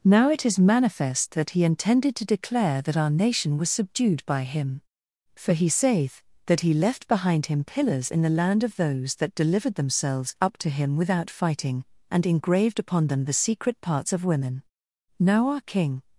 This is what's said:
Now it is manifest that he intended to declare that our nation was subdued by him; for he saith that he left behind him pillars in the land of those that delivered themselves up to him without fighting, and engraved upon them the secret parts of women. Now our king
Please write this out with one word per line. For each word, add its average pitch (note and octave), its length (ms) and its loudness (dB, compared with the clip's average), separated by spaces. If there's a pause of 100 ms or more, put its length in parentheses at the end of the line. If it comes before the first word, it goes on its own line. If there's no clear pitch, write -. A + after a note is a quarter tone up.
Now A3 280 6
it D4 160 -2
is G#3 100 0
manifest F#3+ 760 2
that D#3 160 -2
he F3+ 120 0
intended A#3 520 2
to G#3+ 100 -6
declare F#3+ 560 -2
that D3+ 160 -2
our D3+ 140 0
nation D#3+ 480 0
was E3+ 100 -2
subdued G3+ 560 -2
by C#3 200 -2
him; C#3 360 -4 (540)
for - 180 -2
he E3 160 2
saith F#3 540 0 (240)
that E3+ 140 2
he E3 120 2
left F3+ 340 0
behind F3+ 380 0
him D3 180 -2
pillars D3 480 -2
in E3 120 0
the D#3+ 80 2
land F3+ 340 2
of A#3 140 -4
those C3+ 380 -2
that - 200 -4
delivered F#3+ 400 0
themselves C3+ 640 -4
up F#3+ 200 0
to E3+ 100 -4
him C#3+ 260 -2
without F3 340 -2
fighting, C#3+ 540 -4 (260)
and F3+ 160 0
engraved F3+ 540 2
upon E3+ 280 -2
them C3+ 180 -2
the C#3+ 100 -4
secret - 460 -4
parts D#3 320 -2
of F3+ 100 -4
women. C3+ 400 -2 (560)
Now G#3+ 300 2
our C#4+ 100 -4
king C#3+ 420 -4 (160)